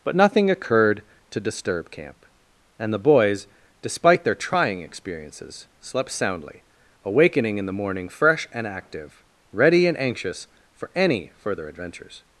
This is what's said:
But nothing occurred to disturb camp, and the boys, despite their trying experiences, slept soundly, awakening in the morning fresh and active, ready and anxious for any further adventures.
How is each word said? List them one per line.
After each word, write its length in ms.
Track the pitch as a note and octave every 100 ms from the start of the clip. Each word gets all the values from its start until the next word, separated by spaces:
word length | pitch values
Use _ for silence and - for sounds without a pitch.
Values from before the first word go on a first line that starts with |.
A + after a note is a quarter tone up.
But 120 | D3
nothing 340 | E3+ G3+ A3 G3
occurred 540 | F3+ - A2+ A2 G#2 _ _ _
to 100 | A#2
disturb 520 | G#2+ - - F2 D2+
camp, 340 | - C#2+ - _ _ _ _ _ _
and 140 | A2
the 60 | G#2+
boys, 480 | B2 C#3+ G#2 G2+ - _ _ _
despite 420 | - - E3+ F3
their 120 | -
trying 460 | G2+ - F3+ C#3+ F#2
experiences, 880 | D#2 - G2 D#2+ D2+ - - - - _
slept 320 | - B2+ C3
soundly, 520 | - A2 F2 C#2+ - _ _ _ _
awakening 540 | G2 A2+ E3+ C#3+ A2+ G#2
in 80 |
the 80 | G2
morning 360 | G2 G2+ F#2+ F2+
fresh 380 | - D#3 D#3+ -
and 120 | A#2+
active, 580 | A2 F#2+ - D#2 D2 _ _ _ _
ready 360 | G2 D3 F3 F3
and 100 | D#3
anxious 500 | C3 A2 F#2 E2 - _ _
for 180 | _ -
any 360 | E3+ F#3 A2+ D2+
further 320 | _ G#2 F2 D2+
adventures. 560 | D#2+ F2 - - - _ _